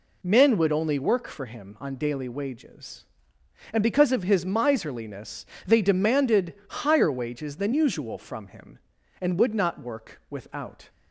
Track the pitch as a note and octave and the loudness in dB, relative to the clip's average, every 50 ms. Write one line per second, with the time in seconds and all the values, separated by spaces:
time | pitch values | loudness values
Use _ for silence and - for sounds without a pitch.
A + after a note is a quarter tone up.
0 | _ _ _ _ - F3+ G3 A#3+ C#4 C#4+ A#3+ F3 E3 D3+ D3 D#3 E3 D#3+ D3 C#3 | _ _ _ _ -2 4 6 6 8 6 6 4 4 2 2 2 2 0 0 0
1 | C3 F#3 A#3 B3 - - - - C3+ A2 A2+ A2 F#2+ G2 G#2+ - C#3 C#3 C3+ B2 | 2 0 0 0 -2 -8 -10 -10 -10 -10 -8 -12 -12 -14 -12 -10 -8 -8 -4 -2
2 | D3+ D3 D3 C3+ C3 B2 A#2+ C#3+ C#3+ C3+ B2+ A2+ - - - - - - - - | -2 -2 -2 -2 -4 -6 -6 -6 -6 -6 -8 -10 -14 -20 -20 -18 -18 -18 -18 -18
3 | _ _ _ _ _ _ _ _ _ _ _ _ - - - A3+ G3 A#3+ - C#4+ | _ _ _ _ _ _ _ _ _ _ _ _ -16 -2 -2 0 0 2 4 4
4 | D4 A3+ B3+ A3 F3 F3+ G#3 F3 E3 F#3 G3 A3 B3 C#4+ C#4+ A#3 - D#3 B2+ A#2+ | 4 4 4 0 2 2 2 2 2 -2 -2 2 2 2 0 0 -2 -6 -8 -8
5 | A2+ G#2+ G2+ G2 G#2+ - - - - _ - - - F3+ A3+ A#3 F3+ F#3+ F#3 F#3 | -8 -8 -10 -12 -12 -12 -14 -16 -18 _ -20 -16 2 2 2 4 4 2 2 2
6 | G3 G#3+ B3+ C#4 C#4 A3+ A3+ G3+ F3+ E3+ - - - _ - - - C#4+ D#4+ D4+ | 2 2 2 2 2 4 2 2 2 -2 -12 -16 -20 _ -12 -4 0 2 4 4
7 | G#3+ D#3+ C3 B2 A#2+ A#2 A#2+ - D3+ D3 C#3+ D#3+ G3 G#3+ B3 D#4 D#4+ C4 - D#3+ | 4 2 2 -2 -4 -6 -6 -8 -8 -8 -6 -4 -2 -2 2 2 2 2 0 -2
8 | C3 A2 G#2+ F#2 - - C3 A2+ G2+ F#2 - - - - A2 - _ _ _ _ | -6 -6 -8 -10 -8 -10 -10 -10 -10 -12 -16 -18 -18 -20 -20 -20 _ _ _ _
9 | _ _ _ _ F#3 F3+ F3+ E3 A#3 A#3 G#3 A3 F#3 E3+ - - B2+ A#2+ A2+ A2+ | _ _ _ _ -2 -2 2 2 2 2 2 0 0 0 -2 -4 -10 -10 -10 -10
10 | - - - - _ _ C#3+ C3 - - - D3 C3 G2+ - - - - _ _ | -12 -16 -20 -20 _ _ -10 -10 -10 -8 -10 -10 -10 -10 -12 -18 -20 -20 _ _
11 | _ _ | _ _